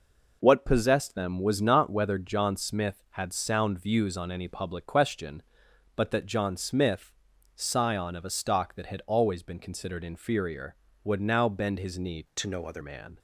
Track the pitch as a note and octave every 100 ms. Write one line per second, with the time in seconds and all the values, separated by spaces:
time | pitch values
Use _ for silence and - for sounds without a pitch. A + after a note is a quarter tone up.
0 | _ _ _ _ A#2+ C3+ - B2+ A2+ C#3
1 | - - F2+ F#2 G2 G2 G#2+ C3+ D3 G#2
2 | G#2 G2 F#2 G#2 G2+ F#2+ - G#2 G#2 -
3 | _ - F#2 - - A2 G#2+ F#2 G#2 A2+
4 | G2+ F2+ F2 F2+ F2 - F#2+ F2 - C#3+
5 | C#3 - D2+ D2+ _ _ _ _ _ -
6 | A2 G#2+ F#2 A2+ G2+ F2+ - B2+ C3+ F#2+
7 | - _ _ _ _ - - B2+ A#2 G#2
8 | F2 F2 F2+ - - G2 F2 - - G2
9 | - A2 A2+ F2 - E2+ - E2+ F#2 F2
10 | E2+ E2+ - A2 F2+ D2 D2 - _ _
11 | G2+ G2+ G#2 A#2 A#2+ G2 G2+ F#2+ F#2+ F2+
12 | F2+ D#2+ - - G#2 F#2 E2 E2 C#2+ C2+
13 | - E2+